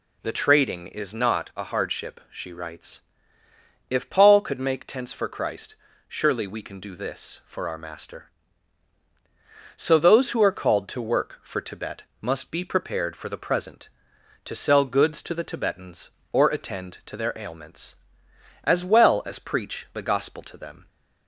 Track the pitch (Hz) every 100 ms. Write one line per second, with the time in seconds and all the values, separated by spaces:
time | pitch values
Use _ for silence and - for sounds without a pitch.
0 | _ _ 113 - - 147 120 87 87 104
1 | 98 110 123 87 - - 98 113 92 -
2 | 82 - _ - 92 87 85 82 - -
3 | _ _ _ _ _ _ _ _ _ 127
4 | - - 202 208 202 127 131 131 - 131
5 | 123 - 110 - 87 78 - - _ _
6 | _ - 147 123 101 107 - 95 101 92
7 | 95 - - - _ - 87 80 80 78
8 | - 82 - _ _ _ _ _ _ _
9 | _ _ _ _ _ - - - - 160
10 | 170 220 254 240 202 185 131 104 95 127
11 | 113 113 - - - 104 - 92 80 78
12 | - _ 113 135 - 170 180 185 - 101
13 | 87 82 104 101 - 120 85 - - _
14 | _ _ _ _ - 117 - 143 139 127
15 | 156 151 - 160 165 143 98 90 92 85
16 | - _ _ 123 147 151 - 98 92 -
17 | - 107 117 110 101 82 80 - - -
18 | _ _ _ _ - - - 175 180 220
19 | 202 104 - - - 139 101 - - 110
20 | 101 101 - - - 80 76 80 - _
21 | _ _